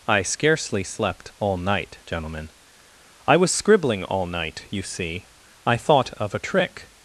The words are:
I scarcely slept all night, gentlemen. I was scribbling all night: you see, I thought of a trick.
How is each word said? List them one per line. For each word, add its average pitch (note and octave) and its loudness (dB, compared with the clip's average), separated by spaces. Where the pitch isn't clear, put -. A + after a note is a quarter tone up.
I G#2 4
scarcely D3 0
slept - -4
all G2 0
night, F#2 -2
gentlemen. D#2+ -8
I C#3+ 6
was F3+ 4
scribbling C#3 2
all F#2+ -4
night: E2+ -6
you G2 -4
see, F2 -8
I A#2 4
thought C#3 2
of G#2+ -4
a G#2+ -4
trick. - -2